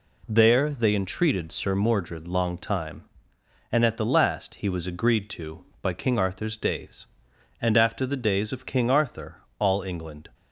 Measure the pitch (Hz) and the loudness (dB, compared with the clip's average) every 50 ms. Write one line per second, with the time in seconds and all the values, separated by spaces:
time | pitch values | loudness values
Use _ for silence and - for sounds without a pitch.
0 | _ _ _ _ - - 110 113 110 113 120 127 143 151 143 120 117 104 104 101 | _ _ _ _ -10 0 4 6 6 6 6 4 2 0 0 2 2 2 2 2
1 | 95 - - - 175 160 110 92 82 78 - - - 98 95 98 104 117 117 101 | 0 -2 0 2 2 2 2 0 -4 -6 -8 -4 -2 0 0 2 2 2 2 0
2 | 85 - 87 80 80 85 90 92 90 90 90 85 - - 104 90 80 78 80 82 | 0 -4 -8 -8 -6 -2 0 0 2 0 -2 -6 -2 -2 -2 -2 -2 -6 -10 -12
3 | - _ _ - _ _ _ _ _ _ _ _ _ _ - 117 117 117 110 - | -16 _ _ -20 _ _ _ _ _ _ _ _ _ _ 0 2 2 2 2 0
4 | 110 110 143 165 139 92 80 78 - - - - - 98 90 90 80 92 87 85 | -2 2 2 2 2 2 -2 -6 -10 -14 -10 -4 -4 -2 -2 -2 -2 -4 -4 0
5 | 113 120 117 110 98 - - - 80 78 80 78 - _ _ _ - 95 90 - | 2 2 2 2 -2 -6 -10 -8 -8 -10 -10 -12 -16 _ _ _ -4 -4 -4 -2
6 | - 131 123 113 95 92 - - 107 110 107 - - 98 82 73 76 - - - | -2 -2 0 2 0 0 -2 -4 -6 -6 -6 -2 -2 -2 -2 -4 -10 -14 -16 -16
7 | - _ _ _ _ _ _ _ _ _ _ _ 120 117 107 113 113 113 - - | -16 _ _ _ _ _ _ _ _ _ _ _ 0 2 4 4 4 2 0 -4
8 | 135 127 139 131 117 107 98 98 107 104 131 120 - - - 131 120 120 131 147 | -4 -2 -2 -2 0 0 0 0 0 -2 -6 -8 -8 -2 -2 0 2 2 2 0
9 | 151 127 - - 73 80 85 - _ _ _ _ 214 98 95 101 90 95 90 82 | 0 -2 -6 -12 -12 -12 -14 -20 _ _ _ _ 2 2 2 2 -2 -4 -6 -6
10 | 80 80 76 76 78 - _ _ _ _ | -8 -10 -10 -12 -16 -20 _ _ _ _